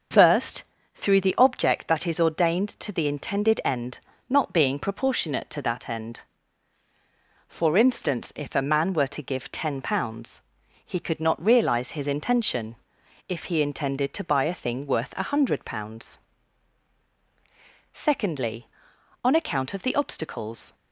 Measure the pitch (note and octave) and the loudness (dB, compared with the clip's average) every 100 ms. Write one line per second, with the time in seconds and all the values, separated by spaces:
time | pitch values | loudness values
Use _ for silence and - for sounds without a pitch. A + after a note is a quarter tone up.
0 | _ A3 E3+ G3+ - - - _ _ - | _ 8 8 6 2 -4 -10 _ _ -6
1 | - G3 F#3+ - C4 - C#3 - - D#3 | 2 4 2 4 4 4 0 0 0 -2
2 | F3 E3 E3 D#3 E3+ E3+ G#3 - - F3 | 0 2 0 2 0 2 -2 -4 -6 -2
3 | D3 C#3+ - G3+ G#3 G#3+ D3+ B2 A#2+ - | -2 -2 -4 0 2 2 0 -2 -6 -10
4 | _ _ _ C4 - E3+ C3+ C#3 - - | _ _ _ 0 2 2 2 2 -4 0
5 | C4 B3 D#3+ B2+ - - B2 A#2+ - A2+ | 0 0 -2 -4 -4 -4 -4 -4 -6 -6
6 | A2 A#2 - _ _ _ _ _ _ _ | -6 -10 -16 _ _ _ _ _ _ _
7 | _ _ _ _ _ - E3 E3+ B3+ - | _ _ _ _ _ -2 2 4 4 2
8 | E3 B2 - - C#3+ C#3+ C3+ D3+ F3 E3+ | -2 -2 -4 -10 -4 -2 0 0 2 0
9 | C3+ - C3+ C3 - - D#3 C#3 - G3+ | 0 -2 -4 -6 -4 -4 -4 -4 -2 -2
10 | A#2+ A2+ A#2 - _ _ _ _ _ F3 | -2 -4 -8 -10 _ _ _ _ _ -6
11 | - D#3+ D#3+ - F3 B3 D#3+ A#2+ B2 D#3 | -2 0 0 0 4 4 4 0 -2 -4
12 | C#3+ C#3+ - B3 - B2 A2 A2+ _ _ | -2 -2 0 0 0 -2 -6 -12 _ _
13 | _ _ - F3 - E3 D3 - C#3 C#3 | _ _ -8 -8 -2 0 0 0 -2 -2
14 | C#3 - F#3 C#3+ C#3+ F3+ - B2 C#3+ A#2+ | -2 -4 0 0 0 -2 -4 -4 0 0
15 | C3 - - D4 B3 D3+ - A2 G#2+ A2+ | 0 -8 -2 0 2 0 -4 -8 -8 -8
16 | - - _ _ _ _ _ _ _ _ | -10 -10 _ _ _ _ _ _ _ _
17 | _ _ _ _ _ _ - _ _ - | _ _ _ _ _ _ -20 _ _ -2
18 | - C#4 G3 C#3 A#2 A2+ - _ _ _ | 0 2 0 -2 -4 -6 -14 _ _ _
19 | _ _ B3+ D#4 - C#3+ C3 G3 B3+ - | _ _ 2 2 2 -2 -2 -4 -2 -2
20 | - - - - G#2+ A#2 - _ _ | -2 -6 -6 -6 -6 -6 -8 _ _